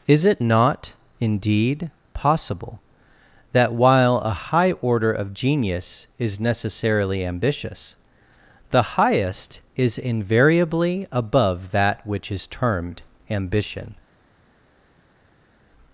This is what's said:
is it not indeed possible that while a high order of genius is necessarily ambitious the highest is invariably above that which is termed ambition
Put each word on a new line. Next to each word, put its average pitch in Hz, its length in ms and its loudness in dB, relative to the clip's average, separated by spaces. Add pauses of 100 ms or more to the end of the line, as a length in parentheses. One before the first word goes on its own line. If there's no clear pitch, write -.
is 151 180 4
it 208 160 2
not 117 540 2 (260)
indeed 110 720 0 (220)
possible - 680 -4 (720)
that 120 220 2
while 123 440 4
a 110 120 -2
high 170 440 0
order 117 380 0
of 101 220 -4
genius 107 720 -2 (120)
is 104 200 -4
necessarily 107 880 -2
ambitious 92 720 -4 (760)
the 123 120 4
highest 156 800 0 (140)
is 127 220 0
invariably 160 1120 0
above 104 600 0
that 101 340 0
which 104 260 -6
is 95 160 -6
termed 87 560 -4 (260)
ambition 98 680 -4 (2000)